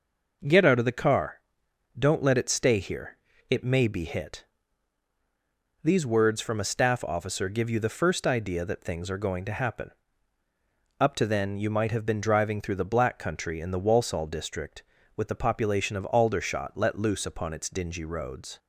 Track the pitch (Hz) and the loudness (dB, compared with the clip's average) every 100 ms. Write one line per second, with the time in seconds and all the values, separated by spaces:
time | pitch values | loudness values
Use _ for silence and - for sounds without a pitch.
0 | _ _ _ _ 139 175 170 123 120 - | _ _ _ _ 4 6 8 6 2 2
1 | 147 117 73 - _ _ _ _ _ - | 2 2 0 -10 _ _ _ _ _ 0
2 | 143 156 139 127 - - 139 107 - 71 | 2 4 4 2 2 0 2 2 0 -8
3 | - - _ _ _ 127 123 131 117 101 | -10 -18 _ _ _ -2 2 2 2 0
4 | 80 95 76 - _ _ _ _ _ _ | -4 -6 -8 -14 _ _ _ _ _ _
5 | _ _ _ _ _ _ _ _ 151 185 | _ _ _ _ _ _ _ _ 2 2
6 | 135 113 110 110 - 110 98 - 127 123 | 4 4 4 2 -4 -4 -2 2 2 2
7 | - 85 92 - 95 110 117 113 107 - | -2 -4 -4 -4 -2 -2 -2 0 -2 0
8 | 175 180 165 123 98 87 87 - - 85 | 0 2 0 -2 -2 -4 -4 -6 -6 -6
9 | 90 95 104 90 101 107 123 - - _ | -4 -4 -2 -2 -6 -4 -4 -6 -12 _
10 | _ _ _ _ _ _ _ _ _ _ | _ _ _ _ _ _ _ _ _ _
11 | 143 - 110 107 98 101 107 107 110 113 | 0 2 0 2 0 -2 0 0 0 -2
12 | 107 107 107 107 107 107 - 95 92 113 | 0 0 2 2 2 -2 -4 -4 0 2
13 | 123 - - 78 - 80 85 92 101 117 | 2 -2 -8 -6 -8 -6 -4 -2 4 4
14 | - 85 80 78 - 85 71 - _ _ | 2 -4 -4 -6 -8 -10 -10 -14 _ _
15 | _ - 110 98 123 107 107 101 - 101 | _ -8 -6 -2 -2 0 0 0 -2 -6
16 | 95 120 113 98 - 71 71 - 107 - | 0 4 4 2 -2 -6 -8 -2 -2 0
17 | 107 95 87 - 85 78 - 95 85 85 | -2 -2 -6 -6 -6 -6 -8 -6 -6 -8
18 | 78 82 65 65 - - | -6 -6 -8 -10 -14 -18